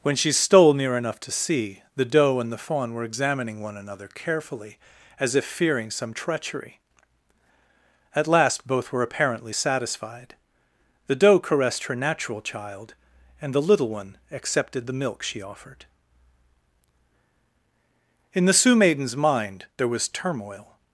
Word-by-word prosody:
When 145 0 0
she 150 +4 +2
stole 175 0 +8
near 135 -3 -1
enough 115 -3 -5
to - - -12
see, 100 -3 -2
the 130 -2 0
doe 135 0 +4
and 115 -1 -5
the 115 - -8
fawn 135 -7 -5
were 115 0 -7
examining 120 -2 -4
one 105 -1 -11
another 100 0 -14
carefully, 150 - -8 0.4
as - - -1
if - - +2
fearing 130 -10 -2
some 115 +2 -6
treachery. - - -7 1.4
At 150 +1 0
last 165 0 +3
both 130 0 -3
were 125 -3 -1
apparently 115 -4 -2
satisfied. 120 0 -4 0.7
The 135 - 0
doe 200 +5 +8
caressed 135 -8 -1
her 130 - -5
natural 130 -5 -4
child, 105 0 -11 0.5
and 135 - -7
the 145 - +2
little 200 - +3
one 100 -2 -11 0.2
accepted 125 -2 -3
the 130 - -7
milk 130 -4 -6
she - - -6
offered. - - -18 2.5
In 185 -1 +1
the 190 - +5
Sioux 245 +7 +8
maiden's 145 - +3
mind 120 -11 -1
there 125 - 0
was 120 -1 -1
turmoil. 105 - -8
125 Hz, 145 wpm, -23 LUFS, 110-150 Hz, 2.5 s, stole